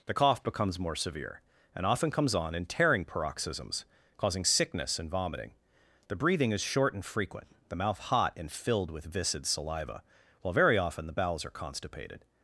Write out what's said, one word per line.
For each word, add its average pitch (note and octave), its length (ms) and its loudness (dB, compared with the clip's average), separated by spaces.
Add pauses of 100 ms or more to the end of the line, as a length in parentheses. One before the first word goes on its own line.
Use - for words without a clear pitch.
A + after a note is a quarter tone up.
The G#2+ 60 -2
cough C#3 300 6
becomes F#2+ 380 0
more E2 160 -2
severe, D2+ 460 -6 (340)
and F#2 100 -2
often B2 260 2
comes C#3+ 220 2
on E2 220 0
in F2 100 -2
tearing C#3+ 380 4
paroxysms, D2 800 -6 (320)
causing F#2 280 0
sickness - 520 0
and E2 120 -6
vomiting. D#2+ 460 -4 (520)
The G2+ 80 -2
breathing C#3 360 4
is G2+ 100 2
short - 320 2
and G2+ 100 -4
frequent, - 440 -4 (200)
the - 80 -6
mouth G2 240 0
hot A2+ 360 2
and E2 160 -8
filled G2 400 0
with D#2+ 140 -10
viscid E2 400 -2
saliva, D2+ 560 -4 (400)
while F2+ 120 -2
very C#3+ 240 6
often E2+ 280 0
the D#2+ 80 -8
bowels F2 320 0
are - 60 -10
constipated. - 720 -10 (200)